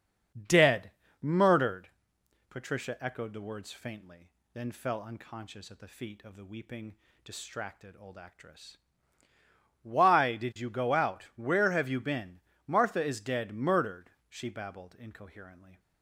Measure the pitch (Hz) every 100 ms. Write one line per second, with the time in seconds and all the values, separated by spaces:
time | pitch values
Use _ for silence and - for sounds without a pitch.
0 | _ _ _ 120 104 170 151 110 - _
1 | _ _ 139 175 196 170 123 92 92 _
2 | _ _ _ _ _ 131 - 135 - 117
3 | 127 127 113 107 104 107 101 - 120 107
4 | 92 85 87 _ _ 117 120 113 127 110
5 | 107 113 - 113 107 107 95 98 98 -
6 | 113 104 107 98 98 110 - 120 107 101
7 | _ _ - - - 127 101 - 101 92
8 | 101 92 87 _ 82 76 - - _ _
9 | _ _ _ _ _ _ _ _ 117 123
10 | 185 170 131 113 120 113 120 123 123 151
11 | 131 92 - - 117 180 202 175 131 131
12 | 117 139 95 90 _ _ - 180 233 185
13 | 151 117 104 123 107 104 143 185 117 90
14 | 90 _ _ - 120 110 101 95 90 -
15 | 117 - 98 104 92 90 95 90 _ _